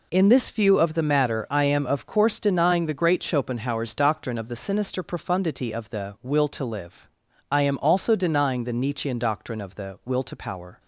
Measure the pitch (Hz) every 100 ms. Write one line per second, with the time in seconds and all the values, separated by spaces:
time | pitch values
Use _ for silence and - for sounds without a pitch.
0 | _ 185 196 254 - - 196 196 165 156
1 | 151 143 120 113 - 147 143 143 135 139
2 | - 214 220 - 208 180 175 175 160 143
3 | 170 180 - 151 131 120 120 113 117 -
4 | 143 156 - 117 113 120 - 202 208 -
5 | 165 170 - 185 175 139 123 107 113 107
6 | 98 101 123 147 147 - 127 107 85 -
7 | - _ _ _ _ 143 143 139 147 190
8 | - 220 175 151 143 127 120 117 135 139
9 | 143 123 120 107 - 110 98 - 98 95
10 | - 127 131 135 117 95 90 98